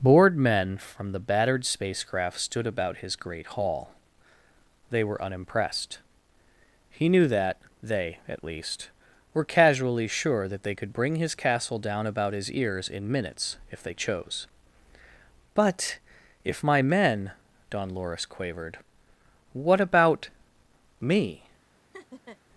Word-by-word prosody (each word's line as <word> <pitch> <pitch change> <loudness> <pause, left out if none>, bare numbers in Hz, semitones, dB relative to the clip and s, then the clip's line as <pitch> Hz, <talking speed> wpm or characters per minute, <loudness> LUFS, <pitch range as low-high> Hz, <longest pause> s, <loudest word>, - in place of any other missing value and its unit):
Bored 170 +8 +10
men 100 -8 +2
from 100 0 -10
the 95 - -5
battered 115 +7 +2
spacecraft 95 -5 -2
stood - - -2
about - - -3
his - - -4
great - - -11
hall. - - -4 1.0
They 115 -2 +1
were 105 -1 -4
unimpressed. 95 -1 -3 0.9
He 155 +4 0
knew 175 -1 +7
that 100 -6 0 0.3
they, 85 -1 -3
at - - -10
least, 80 0 -7 0.5
were 160 - +2
casually 130 -8 +5
sure 100 -1 0
that 100 0 -9
they 100 - -3
could 100 +1 -9
bring 130 +9 0
his 160 -1 -1
castle 120 -1 0
down 105 0 -3
about 105 -1 -2
his 100 -2 -4
ears 100 -8 -2
in 100 +4 -7
minutes 135 -3 -2
if - - -15
they - - -7
chose. - - -4 1.1
"But... 210 -3 +2 0.5
if - - -4
my 145 -2 +6
men," 130 - +3 0.4
Don 95 -2 -6
Loris 90 -2 -5
quavered. 85 -3 -9 0.7
"What 180 +10 +4
about 170 -4 +5 0.7
me?" - - 0
110 Hz, 130 wpm, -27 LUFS, 95-145 Hz, 1.1 s, Bored